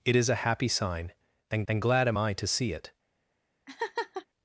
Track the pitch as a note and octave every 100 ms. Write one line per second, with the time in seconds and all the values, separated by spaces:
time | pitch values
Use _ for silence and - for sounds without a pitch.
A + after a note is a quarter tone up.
0 | - B2 A#2+ A2+ A#2 A2+ A#2+ - G2 E2+
1 | F2 - _ _ _ A2 G#2 A2 A2+ B2+
2 | B2 G#2 A2 G2 G2 - A#2+ D#2 - _
3 | _ _ _ _ _ _ - - A4+ -
4 | G#4+ F#4+ - _